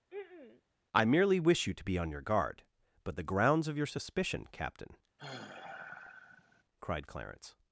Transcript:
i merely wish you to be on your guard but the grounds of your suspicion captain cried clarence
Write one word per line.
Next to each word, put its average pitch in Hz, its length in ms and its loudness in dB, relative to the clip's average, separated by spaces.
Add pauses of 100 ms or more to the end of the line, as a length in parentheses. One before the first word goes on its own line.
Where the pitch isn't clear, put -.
(920)
i 110 120 6
merely 185 340 6
wish 165 280 4
you - 80 -2
to - 100 -12
be 92 120 0
on 85 140 -2
your 73 100 -6
guard 76 440 0 (400)
but 73 100 -4
the 87 80 -4
grounds 131 460 4
of 147 80 -4
your 147 100 0
suspicion - 640 -4
captain - 460 -8 (1800)
cried 76 260 -4
clarence - 520 -12 (140)